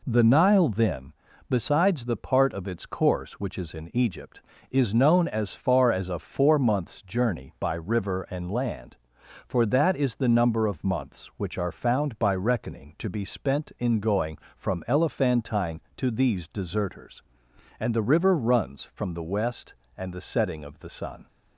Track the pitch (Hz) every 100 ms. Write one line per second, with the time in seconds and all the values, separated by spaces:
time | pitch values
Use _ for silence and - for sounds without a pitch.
0 | - 117 113 139 190 202 156 101 110 67
1 | 67 - _ - _ 123 - 151 190 156
2 | 120 113 - 131 135 95 95 87 - -
3 | 156 78 67 - 98 - 85 82 82 120
4 | 120 80 69 - _ - _ 135 113 113
5 | 139 180 165 107 107 - - 127 127 95
6 | 92 85 - - 139 151 120 101 85 -
7 | - 117 120 76 67 _ 90 85 82 113
8 | 98 92 - 92 90 110 131 67 62 -
9 | _ _ - - _ 123 113 127 165 147
10 | 139 - 127 117 120 113 110 92 98 87
11 | 69 - - - 98 - 87 - 120 131
12 | 151 113 107 95 101 123 - 73 78 -
13 | 104 101 98 - 139 143 - - 123 110
14 | 107 101 80 80 - _ - 87 78 139
15 | 165 - 127 123 - 107 87 80 _ -
16 | 127 113 131 95 82 107 90 107 101 -
17 | - - _ _ _ - _ - 113 113
18 | 104 160 190 170 113 123 67 69 - -
19 | 98 85 82 101 117 120 - - _ -
20 | 95 90 - 123 101 78 73 71 - -
21 | 73 60 - _ _